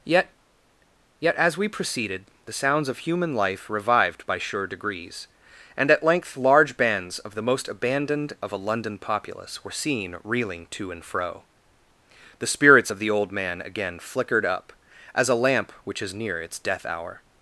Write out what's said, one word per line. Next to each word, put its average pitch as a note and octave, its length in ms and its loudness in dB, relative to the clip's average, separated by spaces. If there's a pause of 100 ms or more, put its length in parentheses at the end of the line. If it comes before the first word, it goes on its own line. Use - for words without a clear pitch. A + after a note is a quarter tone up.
Yet E3+ 260 4 (880)
yet, E3 160 2
as E3 220 2
we G3+ 100 0
proceeded, G#2 600 -6 (180)
the A2 80 -12
sounds C#3+ 360 2
of A#2+ 100 -6
human E3 360 -2
life G2 340 0
revived G#2+ 560 2
by F#2 120 -2
sure G2 300 -4
degrees, F2+ 600 -10 (500)
and C#3+ 140 4
at D3+ 120 6
length E3+ 320 2
large C#3 400 6
bands G2 440 0
of G#2 160 -14
the A2 80 -4
most B2+ 240 0
abandoned C#3+ 760 -2
of G2+ 100 -6
a G#2 60 -4
London G#2+ 400 -4
populace - 680 -6
were G2 80 -10
seen G2+ 520 -4
reeling G#2 480 -4
to F#2+ 200 -8
and E2+ 140 -12
fro. F2+ 380 -4 (960)
The A#2 80 -4
spirits C#3 440 6
of G2+ 100 -6
the G#2+ 100 -2
old G#2 220 0
man F#2 300 -4
again F2+ 380 -8
flickered A#2 460 0
up, - 260 -2 (420)
as B2+ 140 4
a B2+ 80 6
lamp A#2+ 480 2
which - 180 -6
is F#2+ 120 -6
near G2+ 260 -4
its E2 200 -10
death F#2+ 260 -2
hour. E2+ 380 -8 (180)